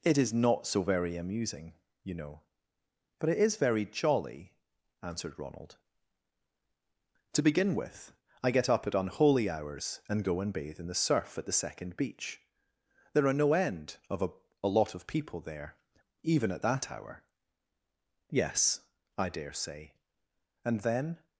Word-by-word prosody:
"It 160 -4 +5
is 125 -5 +4
not 120 0 +3
so 100 - +2
very 90 -2 0
amusing, 90 -3 -5 0.3
you 95 -2 -7
know, 75 -1 -11 0.8
but 155 - +1
it 165 - +2
is 215 +1 +5
very 110 - +2
jolly," - - -1 0.5
answered - - -7
Ronald. - - -13 1.6
"To 150 - +3
begin 180 +5 +4
with, - - -7 0.3
I 125 - +3
get 125 0 +3
up 125 - +3
at 105 - -1
unholy 110 +6 +4
hours 75 -4 -5
and 105 0 -1
go 90 -2 0
and 100 +1 -3
bathe 75 0 -7
in 85 - -8
the 90 +1 -7
surf - - +2
at - - -9
the - - +4
second 90 -1 -6
beach. - - -5 0.7
There 150 -2 +5
are 135 - +4
no 145 +1 +4
end 95 - -1
of - - -4
a - - +1 0.3
a 100 +2 +4
lot 110 -2 +2
of 90 - -12
people 150 - -4
there 75 -1 -11 0.4
even 160 - +2
at 90 - -7
that 125 +5 0
hour." - - -13 1.1
"Yes, - - +4 0.4
I - - 0
dare - - -9
say. 75 -1 -7 0.7
And 115 -3 0
then?" 130 +10 -1
105 Hz, 155 wpm, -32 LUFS, 85-135 Hz, 1.6 s, It